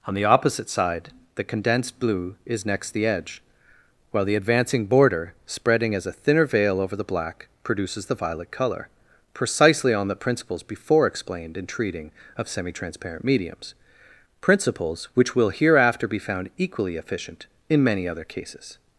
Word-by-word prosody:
On 100 - -5
the 100 +1 0
opposite - - +4
side 85 -2 -2 0.3
the - - -3
condensed 120 +2 -1
blue 95 -5 -2
is 115 -3 -4
next 100 -2 -3
the 110 0 -1
edge, 100 -8 -3 0.7
while 100 -2 0
the 105 +1 +1
advancing 120 +2 +1
border, 125 -9 +4
spreading 115 -2 +1
as 95 - -3
a - - -5
thinner 160 +2 +3
veil 100 -7 +2
over 95 +1 -3
the 105 - -5
black, 80 -3 -6 0.2
produces 100 -2 -4
the - - -2
violet - - -6
colour, - - -3 0.5
precisely 150 -5 +5
on 100 -2 -1
the 100 - -3
principles 120 -1 -5
before 155 +9 +3
explained 85 -1 -6
in 95 - -8
treating 85 -10 -6 0.3
of - - -5
semi 90 - -6
transparent 115 - -10
mediums, 90 - -1 0.7
principles 80 +1 +1
which 125 0 +3
will 115 -5 +4
hereafter 125 -2 +5
be 105 -2 -4
found 95 -2 -6
equally 105 - -3
efficient - - -9 0.2
in 150 -3 +4
many 100 -7 +1
other 85 -2 -7
cases. - - -13
105 Hz, 160 wpm, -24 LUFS, 90-125 Hz, 0.7 s, precisely